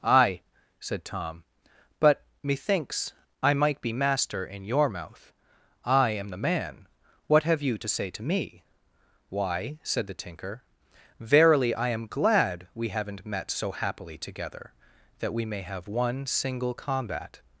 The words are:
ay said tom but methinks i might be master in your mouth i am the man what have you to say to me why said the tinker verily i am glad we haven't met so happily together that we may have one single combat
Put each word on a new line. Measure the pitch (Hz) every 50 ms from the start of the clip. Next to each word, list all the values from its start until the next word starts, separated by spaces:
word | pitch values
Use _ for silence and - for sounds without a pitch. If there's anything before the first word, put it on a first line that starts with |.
| -
ay | 117 123 131 127 104 92 - _ _ _ _ _ _ _ _
said | - - 110 90 _
tom | - - 95 85 82 82 85 - _ _ _ _ _ _ _ _ _ _ _
but | 156 151 143 - _ _ _ _
methinks | - 139 143 - - - 202 175 139 - - - - - - _ _ _ _ _ -
i | 143 143
might | 139 147 151 143 _
be | - 117 110
master | 127 139 139 139 131 - - - 95 92
in | 67 98 101 95
your | 101 120 143 151 127
mouth | 98 87 82 - - - - - _ _ _ _ _ _ _ _ _ _ -
i | - 131 135 131 113
am | 107 101 98 101
the | 92
man | 95 117 156 180 147 95 76 67 - - _ _ _ _ _ _ _ _
what | - 151 156 151
have | 160 165 143
you | 147 135 113
to | 104 -
say | 110 - - 104 95
to | - - 107
me | 143 185 196 117 - - 92 _ _ _ _ _ _ _ _ _ _ _ _ _ _
why | 92 101 98 90 87 87 98 127 151 151 _
said | - - 127 107
the | 98 95
tinker | - - 87 85 - - 95 107 123 _ _ _ _ _ _ _ - - - _ _
verily | 113 110 139 151 165 165 156 139 131 120 -
i | - 123 123
am | 117 113 117
glad | 107 - 135 160 220 226 185 127 98 87 87 90 - _
we | 113 117 110
haven't | 92 107 104 101 101 95 98
met | 107 104 95 - -
so | - - 113 101
happily | 92 - 110 101 - - 92 85 80
together | 78 - - 95 - 87 80 80 - - - _ _ _ - _ _ _ _ _ _
that | - 101 92
we | 117 113
may | 110 107 98
have | 92 - 95 92 90
one | 104 104 117 123 120 123 135 139
single | 135 - - - 135 127 123 123 123 120
combat | - - - 135 131 127 98 87 - - - - - _ _ _ _